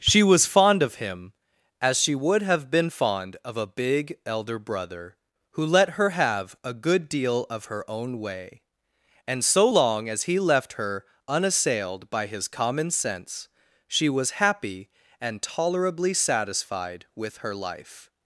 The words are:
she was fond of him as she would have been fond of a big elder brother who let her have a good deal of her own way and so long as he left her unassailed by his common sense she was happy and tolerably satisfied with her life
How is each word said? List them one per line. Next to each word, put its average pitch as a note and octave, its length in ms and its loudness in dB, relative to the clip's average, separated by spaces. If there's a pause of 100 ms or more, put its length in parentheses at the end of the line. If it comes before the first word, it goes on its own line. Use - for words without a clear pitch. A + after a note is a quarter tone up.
she G#3 200 6
was F#3+ 240 8
fond G3 340 6
of C3 140 0
him F#2 380 -8 (460)
as C3 220 2
she D3 140 0
would E3+ 260 0
have E3+ 300 -2
been E3 180 2
fond G2 560 -2
of A#2+ 100 -10
a A2 120 -2
big C#3 580 -2
elder A2 320 -4
brother F2+ 580 -8 (360)
who D#3 160 -4
let F3+ 240 4
her G3+ 200 0
have A2+ 520 0
a B2+ 100 -6
good D#3 360 0
deal B2 420 -2
of A2+ 140 -8
her G#2 260 -8
own A#2 300 -6
way F#2+ 420 -10 (640)
and B2+ 160 -4
so G#3 260 4
long A#2 400 2
as A2 180 -6
he F3 140 0
left D3+ 360 2
her G2+ 320 -6 (200)
unassailed B2+ 840 -2
by G#2+ 160 -2
his G2+ 200 -8
common C#3 440 -2
sense - 580 -6 (400)
she - 220 0
was C3 220 -2
happy A2 580 -2 (280)
and A2+ 220 -6
tolerably F3+ 720 -2
satisfied G2 1000 -2
with A2 240 -8
her G#2 160 -6
life F2+ 560 -10 (140)